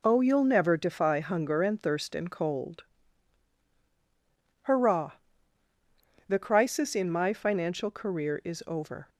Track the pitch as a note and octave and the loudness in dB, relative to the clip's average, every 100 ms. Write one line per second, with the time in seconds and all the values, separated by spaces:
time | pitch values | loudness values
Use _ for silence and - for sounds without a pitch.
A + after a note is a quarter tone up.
0 | A3 A#3+ B3+ C#4 C4+ A3+ E3+ E3 F3 - | 4 4 4 4 4 4 4 2 0 0
1 | D#3+ D3+ D#3 F3+ D3+ D3+ G3 G#3+ E3 D3 | 0 0 -2 -4 0 0 0 0 -2 -2
2 | - D#3 E3+ - D#3 C#3 D3+ E3 - _ | -4 -8 -8 -4 -4 -4 -8 -14 -20 _
3 | _ _ _ _ _ _ _ _ _ _ | _ _ _ _ _ _ _ _ _ _
4 | _ _ _ _ _ _ - C4+ A#3+ F3 | _ _ _ _ _ _ 0 2 4 2
5 | D3 - _ _ _ _ _ _ _ _ | -2 -12 _ _ _ _ _ _ _ _
6 | _ _ - F#3+ - G#3+ B3+ - D4 G#3+ | _ _ -4 -4 2 4 4 0 -2 -2
7 | F#3 E3+ F#3 G#3+ G#3 G3+ E3+ F3 G#3 - | -2 0 0 0 -2 0 -2 -4 -8 -6
8 | G3+ E3+ D3 D3 F3 E3 - E3 D3+ - | -6 -4 -4 -4 -6 -10 -6 -8 -6 -12
9 | - | -14